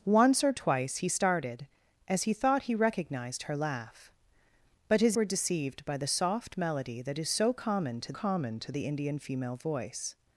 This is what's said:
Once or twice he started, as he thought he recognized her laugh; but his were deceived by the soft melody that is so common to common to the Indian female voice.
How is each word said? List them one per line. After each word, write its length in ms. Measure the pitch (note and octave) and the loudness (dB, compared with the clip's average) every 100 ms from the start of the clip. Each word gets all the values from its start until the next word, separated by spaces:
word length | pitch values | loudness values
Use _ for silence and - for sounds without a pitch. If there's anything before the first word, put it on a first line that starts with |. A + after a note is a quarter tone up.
Once 380 | - G#3+ B3+ C4+ | 6 6 8 6
or 80 | C#4+ | 2
twice 460 | B3+ - C3 C3+ - | 2 0 0 -2 -4
he 120 | F3+ | -2
started, 580 | - F#3+ F3 B2+ A#2+ C#3 _ _ _ - | 0 2 0 -4 -10 -16 _ _ _ -4
as 160 | F#3 | -2
he 100 | A3 | 0
thought 300 | G#3+ C4 C#4 | 2 2 2
he 100 | - | 0
recognized 720 | A3 A3 G#3 D#3 C3+ B2 B2 | 0 2 0 -6 -6 -6 -8
her 120 | - | -6
laugh; 560 | D3 D3+ B2+ A2 - - _ _ _ _ _ _ _ _ | -4 -4 -4 -10 -18 -20 _ _ _ _ _ _ _ _
but 120 | G#3+ | 6
his 160 | A3+ | 6
were 100 | A3 | 4
deceived 600 | G#3 F#3+ - F3 C#3 - - | 2 0 0 0 -2 -4 -6
by 100 | C#3 | -4
the 100 | C#3 | -2
soft 520 | - F3+ A3 - - | 0 0 0 -4 -4
melody 420 | E3+ D3 B2+ A#2 | -2 -2 -4 -6
that 180 | B2+ D3 | -6 -4
is 120 | D#3 | -2
so 240 | - A3 | 2 2
common 440 | B3 - G2+ D3+ A#2 | 2 -2 0 0 -4
to 140 | - | -8
common 460 | - G3+ F#3+ B2 A2+ | -4 -2 0 -2 -4
to 140 | - | -6
the 140 | C#3 | -6
Indian 340 | A#2+ D3 C#3+ C#3+ | -4 -2 -2 -4
female 380 | - C3 B2 B2 | -4 -4 -4 -4
voice. 580 | D#3+ C#3+ G#2+ - - - _ | -4 -4 -6 -8 -10 -12 _